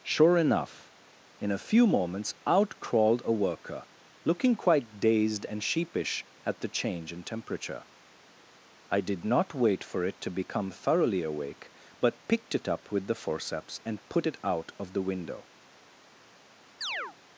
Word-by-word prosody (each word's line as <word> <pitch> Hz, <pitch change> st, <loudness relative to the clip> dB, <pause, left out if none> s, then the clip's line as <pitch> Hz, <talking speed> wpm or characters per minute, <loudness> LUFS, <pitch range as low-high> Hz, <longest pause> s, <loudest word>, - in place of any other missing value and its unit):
Sure 165 Hz, +3 st, +6 dB
enough, 165 Hz, -3 st, +1 dB, 0.5 s
in 100 Hz, -, -2 dB
a 100 Hz, -, -1 dB
few 235 Hz, -, +6 dB
moments 100 Hz, -, +1 dB
out 200 Hz, +1 st, +4 dB
crawled 115 Hz, +1 st, +3 dB
a -, -, 0 dB
worker, 105 Hz, -4 st, -2 dB, 0.4 s
looking 235 Hz, +9 st, +4 dB
quite 140 Hz, -, +2 dB
dazed 110 Hz, -1 st, +3 dB
and 105 Hz, -1 st, -6 dB
sheepish 165 Hz, +8 st, -1 dB, 0.2 s
at -, -, -3 dB
the -, -, -2 dB
change 85 Hz, -1 st, -3 dB
in 85 Hz, -, -10 dB
temperature. 110 Hz, +4 st, -7 dB, 1.1 s
I -, -, +2 dB
did 100 Hz, -4 st, -4 dB
not 125 Hz, -, +2 dB
wait 115 Hz, -8 st, +2 dB
for 90 Hz, -, -3 dB
it 95 Hz, -, -3 dB
to -, -, -4 dB
become 95 Hz, +1 st, -3 dB
thoroughly 100 Hz, -, +2 dB
awake, 75 Hz, -3 st, -6 dB, 0.3 s
but -, -, +1 dB
picked -, -, 0 dB
it -, -, -2 dB
up -, -, -3 dB
with 100 Hz, -1 st, -1 dB
the 115 Hz, -, 0 dB
forceps 80 Hz, -7 st, -5 dB
and 110 Hz, -2 st, -6 dB
put -, -, +1 dB
it -, -, -1 dB
out 80 Hz, -, -2 dB
of 95 Hz, -2 st, -8 dB
the 100 Hz, -, 0 dB
window. 95 Hz, -3 st, -5 dB
105 Hz, 150 wpm, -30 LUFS, 95-130 Hz, 1.1 s, Sure